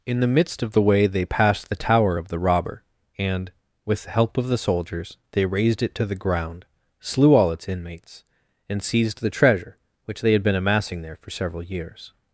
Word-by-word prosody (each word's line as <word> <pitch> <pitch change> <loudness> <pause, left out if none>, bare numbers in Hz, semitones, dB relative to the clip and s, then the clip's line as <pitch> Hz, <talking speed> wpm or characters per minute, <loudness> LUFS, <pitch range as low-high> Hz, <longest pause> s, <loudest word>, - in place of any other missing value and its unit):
In 125 0 -2
the 125 - +3
midst 155 +3 +1
of 110 -2 -5
the 110 - +5
way 100 0 +5
they 95 -2 -2
passed 105 +2 +1
the - - -3
tower 110 -6 +2
of 85 +1 -7
the 85 - -5
robber, 90 0 -1 0.3
and 95 -1 -3 0.3
with 105 -1 -2
the - - -15
help 115 +3 0
of 125 0 0
the 125 -1 0
soldiers 85 -4 -4
they 100 -1 +1
razed 105 +3 0
it - - -2
to 115 - -1
the 100 -1 -5
ground, 90 -3 -4 0.3
slew 145 +2 +5
all 105 -11 +5
its 80 +3 -11
inmates, 85 -3 -10 0.4
and 100 0 -5
seized 115 +1 -1
the - - -1
treasure - - +3 0.3
which - - -10
they 110 -1 +4
had 105 -2 +4
been 100 -1 +2
amassing 95 -2 0
there 80 -1 -13
for - - -20
several 85 -2 -6
years. 85 -2 -11
100 Hz, 210 wpm, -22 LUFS, 90-110 Hz, 0.4 s, the